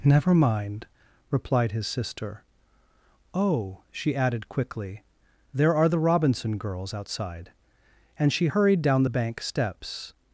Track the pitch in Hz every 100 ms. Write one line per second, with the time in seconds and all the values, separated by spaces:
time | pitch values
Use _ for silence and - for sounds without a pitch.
0 | 143 143 180 180 135 107 104 104 - _
1 | _ _ _ 135 - 123 117 110 104 -
2 | 113 - 104 104 _ _ _ _ _ _
3 | _ _ _ 180 202 143 98 92 _ -
4 | 151 139 127 117 - - 123 - 98 104
5 | _ _ _ _ _ 131 156 156 160 165
6 | 165 170 151 123 113 107 107 92 95 104
7 | 101 - 98 85 85 _ _ _ _ _
8 | _ - 147 - 165 202 202 196 143 135
9 | 131 123 113 113 - - 110 - - -
10 | - _ _